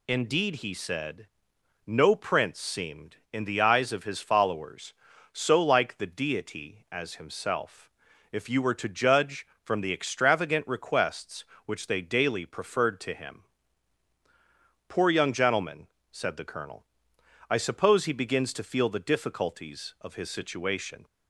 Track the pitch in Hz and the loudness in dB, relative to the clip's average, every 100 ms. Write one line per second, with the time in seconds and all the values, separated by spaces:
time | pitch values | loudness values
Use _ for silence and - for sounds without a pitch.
0 | - 127 117 147 208 147 107 90 - 85 | -2 -2 0 -2 -2 -6 -8 -8 -6 -6
1 | 78 82 98 _ _ _ _ _ - 113 | -6 -12 -20 _ _ _ _ _ -2 6
2 | 165 220 - 165 101 - - - 85 76 | 6 6 2 2 2 -4 -8 -6 -6 -10
3 | 80 - _ 110 104 104 107 123 120 107 | -18 -20 _ -8 -4 2 6 4 2 -6
4 | 107 92 - 107 98 80 76 - - _ | -6 -10 2 4 4 0 -10 -16 -20 _
5 | _ - _ - - 185 160 127 120 - | _ -20 _ -8 4 4 6 4 4 -4
6 | 98 85 147 110 - 80 73 104 _ 87 | -8 -4 -2 -2 -6 -14 -14 -20 _ -10
7 | 82 - 80 - 101 85 - - _ _ | -10 -12 -14 -8 -4 -4 -6 -18 _ _
8 | _ _ _ 104 - 127 127 120 110 90 | _ _ _ -8 -2 0 0 -2 -6 0
9 | 123 139 143 139 - _ - 107 95 87 | 4 4 2 -8 -18 _ -4 -2 -2 -4
10 | - - 131 156 165 156 - 120 - 139 | -6 2 4 4 2 -2 -2 -8 -2 0
11 | 85 - - - - - - 107 - 98 | 0 -2 -14 -16 -16 -18 -10 -8 -4 -4
12 | 85 120 143 104 82 - - 127 117 98 | 0 0 0 -2 -8 -12 -8 0 0 -2
13 | - 80 71 - _ _ _ _ _ _ | -12 -10 -12 -16 _ _ _ _ _ _
14 | _ _ _ _ _ _ _ _ _ - | _ _ _ _ _ _ _ _ _ 4
15 | 180 160 143 120 123 110 85 73 87 _ | 6 6 4 4 4 4 -2 -12 -20 _
16 | _ - 92 76 80 82 71 55 _ _ | _ -8 -6 -6 -12 -10 -12 -14 _ _
17 | _ _ _ _ - 113 - 120 202 202 | _ _ _ _ -2 -2 -2 2 4 4
18 | 160 127 117 131 127 - 107 127 117 101 | 2 -4 0 0 0 -6 -4 0 0 0
19 | 90 147 - - 90 - 78 73 - _ | -2 -2 -2 -4 -4 -4 -16 -14 -16 _
20 | 92 - 87 - 87 90 92 95 - - | -14 -10 -10 -10 -10 -6 -4 -4 -6 -14
21 | - _ | -20 _